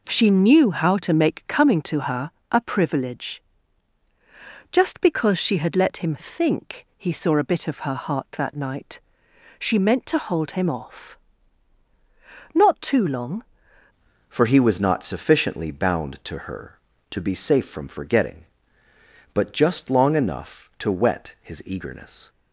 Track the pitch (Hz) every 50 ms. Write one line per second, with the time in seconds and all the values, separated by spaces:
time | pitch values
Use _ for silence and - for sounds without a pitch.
0 | _ - - - 226 208 196 185 190 214 285 330 294 208 151 - 160 175 190 202
1 | - - 165 156 156 156 - - _ - - - 302 285 202 160 - - 165 147
2 | - 143 127 123 131 165 _ _ _ _ - 233 - - - 208 175 - - 143
3 | 127 127 123 - - - - - _ _ _ _ _ _ _ _ _ _ _ _
4 | _ _ _ _ _ _ _ - - - - - - _ - 349 381 - - -
5 | - 339 - - - 208 190 - - - 208 160 151 170 151 185 185 190 - -
6 | - 160 147 - - - - - 339 311 180 - - _ - - _ _ _ _
7 | - 180 160 - - 175 156 147 139 - 180 165 - 165 143 - - 143 135 131
8 | - - 147 135 - _ - - 147 - - 147 143 131 131 143 - _ - -
9 | _ _ _ _ _ _ _ _ _ - - _ - - 233 208 190 214 240 269
10 | _ - - 302 - - 180 160 156 - - 185 185 170 131 117 123 - - -
11 | - - - _ _ _ _ _ _ _ _ _ _ _ _ _ _ _ _ _
12 | _ _ _ _ _ - - - - - _ 320 415 392 - _ - - - 262
13 | 202 156 131 123 120 123 165 226 - _ _ _ _ _ _ _ _ _ _ _
14 | _ _ _ _ _ _ - - 120 110 135 139 123 113 101 - 101 95 90 -
15 | - - - 87 - - 156 143 - 98 - - 82 80 71 73 95 92 87 82
16 | 78 69 - - _ - 92 - - - 65 50 - - _ _ _ _ _ _
17 | _ _ - 101 82 101 92 - - - 151 135 - - - - 71 67 - -
18 | 73 76 117 110 82 - - 78 80 _ _ _ _ _ _ _ _ _ _ _
19 | _ _ _ - _ _ _ 104 98 - - - 143 170 180 - - - 131 127
20 | 131 143 156 156 131 90 71 62 - - - - - _ _ _ - 110 95 87
21 | 110 117 80 - _ - - _ _ - 82 - - - 95 92 - 67 64 -
22 | - - - - - - _ _ _ _